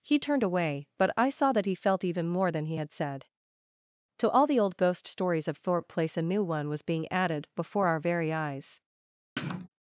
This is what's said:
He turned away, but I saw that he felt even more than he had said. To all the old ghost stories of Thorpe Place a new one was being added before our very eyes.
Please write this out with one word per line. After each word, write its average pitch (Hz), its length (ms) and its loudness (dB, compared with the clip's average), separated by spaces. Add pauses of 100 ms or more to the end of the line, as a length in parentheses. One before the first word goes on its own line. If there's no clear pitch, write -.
He - 160 2
turned 285 260 2
away, 170 440 0 (100)
but 190 180 2
I 247 140 2
saw 277 220 0
that 208 160 2
he 190 80 0
felt 190 280 0
even 175 240 -2
more 180 240 0
than 156 140 -2
he 160 120 -4
had 151 160 -6
said. 139 340 -6 (920)
To 226 120 2
all 269 160 6
the 285 140 2
old 196 180 2
ghost 180 280 2
stories 170 420 -2
of 147 100 -4
Thorpe 175 300 -2
Place 165 300 -2
a 165 40 0
new 190 220 0
one 151 260 -2
was 151 120 -4
being 160 300 -2
added 165 420 -2
before 185 340 -2
our 160 120 2
very 165 320 0
eyes. 147 480 -6 (1080)